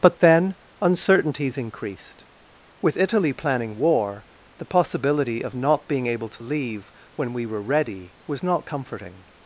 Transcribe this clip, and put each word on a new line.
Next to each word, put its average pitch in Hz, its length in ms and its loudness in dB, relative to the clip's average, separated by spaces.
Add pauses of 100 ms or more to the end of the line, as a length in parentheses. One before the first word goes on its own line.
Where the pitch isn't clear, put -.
But 175 180 4
then 175 360 6 (260)
uncertainties 165 760 2
increased. 110 680 -10 (560)
With 156 160 0
Italy 185 360 2
planning 120 440 -2
war, 110 480 0 (320)
the - 80 -10
possibility 139 760 0
of 120 120 -8
not 139 340 0
being 131 180 -2
able 113 240 -2
to - 120 -18
leave 120 480 -6 (260)
when 123 160 -4
we 120 140 -4
were 107 160 -4
ready 110 520 -4 (120)
was 143 160 -4
not 180 240 0
comforting. 95 580 -10 (200)